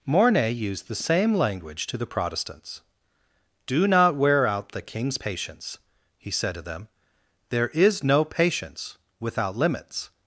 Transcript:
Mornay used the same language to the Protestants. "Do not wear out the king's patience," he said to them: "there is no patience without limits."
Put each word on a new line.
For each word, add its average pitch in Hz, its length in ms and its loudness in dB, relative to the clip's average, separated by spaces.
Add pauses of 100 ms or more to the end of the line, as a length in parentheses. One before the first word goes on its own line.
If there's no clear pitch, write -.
Mornay 160 460 4
used 107 360 -4
the 113 80 -6
same 202 400 2
language 95 520 -2
to - 120 -8
the 117 80 -4
Protestants. - 760 -6 (840)
"Do 156 200 2
not 180 300 4
wear 143 300 4
out 101 260 -4
the 98 100 -6
king's 131 360 -4
patience," - 640 -8 (380)
he - 140 -12
said 95 240 -4
to 85 80 -10
them: 82 260 -10 (640)
"there 120 200 0
is 180 340 2
no 143 200 6
patience - 760 -2 (220)
without 110 360 -4
limits." - 540 -2 (160)